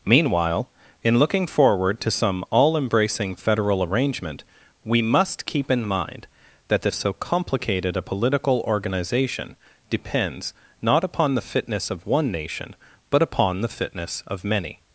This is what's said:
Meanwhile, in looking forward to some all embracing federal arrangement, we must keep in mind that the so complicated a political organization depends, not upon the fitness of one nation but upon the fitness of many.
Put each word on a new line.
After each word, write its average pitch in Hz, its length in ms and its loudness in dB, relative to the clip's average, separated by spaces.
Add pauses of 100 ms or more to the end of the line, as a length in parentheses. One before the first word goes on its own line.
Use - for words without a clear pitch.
Meanwhile, 101 640 4 (340)
in 117 160 4
looking 175 280 2
forward 101 540 2
to 110 100 -2
some 95 380 0
all 147 280 4
embracing 107 580 0
federal 101 480 2
arrangement, 87 600 -2 (400)
we 117 180 2
must 135 440 0
keep 139 240 -4
in 123 160 0
mind 98 420 -4 (400)
that 104 140 2
the 101 100 0
so - 200 -2
complicated 98 840 -2
a - 60 0
political 127 600 0
organization 104 920 -2 (320)
depends, 101 640 -4 (300)
not 120 220 4
upon 147 300 0
the 120 80 0
fitness - 480 -4
of 90 160 -6
one 139 240 0
nation - 460 -8 (340)
but 147 120 4
upon 95 400 2
the 113 60 -2
fitness - 580 -6
of 95 180 -8
many. 101 360 -2 (140)